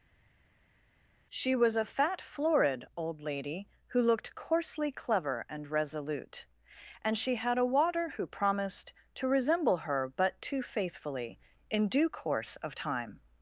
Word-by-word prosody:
She 260 0 +2
was 235 -2 +4
a 220 - +2
fat 300 - 0
florid 285 - +2
old 165 -2 -5
lady, 150 +6 -5 0.2
who 245 - +2
looked 230 -2 +2
coarsely 320 -2 0
clever 155 - -1
and 150 -1 -9
resolute; 150 -1 -2 0.6
and 220 0 +2
she 250 +3 +3
had 245 +2 +1
a 250 0 +3
water 335 +5 +3
who - - -4
promised 200 -1 +1 0.2
to 260 - -3
resemble 270 - +4
her 140 -5 -2
but 185 +7 0
too 275 -2 -2
faithfully, 150 - -5 0.3
in 215 0 +2
due 290 +10 +3
course - - -1
of - - -8
time. - - -4
220 Hz, 140 wpm, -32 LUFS, -, 0.6 s, was